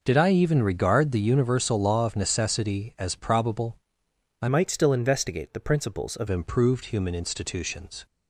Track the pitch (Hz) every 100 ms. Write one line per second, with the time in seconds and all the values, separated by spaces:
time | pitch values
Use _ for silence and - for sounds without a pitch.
0 | - 131 180 185 175 151 104 90 95 117
1 | 151 120 104 135 120 123 - 110 98 110
2 | 113 104 92 - 110 - 104 98 110 -
3 | 92 - - 113 113 110 117 - _ _
4 | _ _ _ _ 120 139 185 - 151 127
5 | 120 135 - 85 73 - - 151 - 95
6 | - - 107 90 - - 120 127 - 107
7 | 92 87 85 - - 92 82 - 82 -
8 | - _